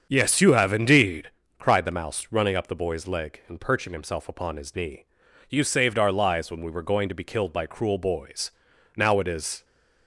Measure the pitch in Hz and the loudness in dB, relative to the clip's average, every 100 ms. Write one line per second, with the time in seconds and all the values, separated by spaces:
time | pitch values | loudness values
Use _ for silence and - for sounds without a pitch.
0 | _ 135 110 - 190 120 95 107 113 143 | _ 2 2 6 6 6 4 2 6 6
1 | 101 80 - _ _ _ - 98 87 87 | 6 -2 -14 _ _ _ 4 4 4 -4
2 | 78 - - 110 104 92 - 82 87 82 | -6 -8 -2 0 2 0 -4 -6 -4 -4
3 | 87 90 78 - _ 85 - 131 - 82 | -6 -6 -6 -12 _ -10 -4 -4 -4 -12
4 | 73 82 - - 87 76 71 92 85 67 | -8 -8 -8 -8 -8 -8 -10 -8 -8 -10
5 | _ _ _ _ _ 135 - 143 127 110 | _ _ _ _ _ -4 -2 0 0 2
6 | 104 98 101 85 80 82 82 82 80 101 | 0 2 0 0 -4 -10 -8 -8 -2 -2
7 | 101 92 90 113 95 87 82 - 110 98 | -2 -6 -8 -4 -4 -4 -6 -6 -4 -2
8 | 92 80 67 - - _ _ _ _ - | -2 -4 -8 -10 -10 _ _ _ _ 0
9 | 107 101 90 82 - - _ _ _ _ | 4 4 2 -4 -6 -10 _ _ _ _